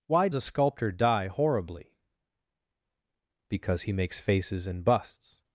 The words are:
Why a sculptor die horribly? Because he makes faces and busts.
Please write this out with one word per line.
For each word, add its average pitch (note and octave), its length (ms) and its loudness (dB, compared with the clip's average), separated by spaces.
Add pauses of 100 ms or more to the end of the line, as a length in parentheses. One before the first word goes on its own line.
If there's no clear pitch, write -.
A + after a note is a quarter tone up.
Why F3+ 260 4
a C3+ 80 -2
sculptor C#3 500 0
die G2+ 380 2
horribly? F#2 680 -4 (1500)
Because F#2 340 -2
he G#2 100 -4
makes F#2+ 280 -2
faces F#2+ 460 -2
and F2+ 180 -8
busts. - 580 -2 (120)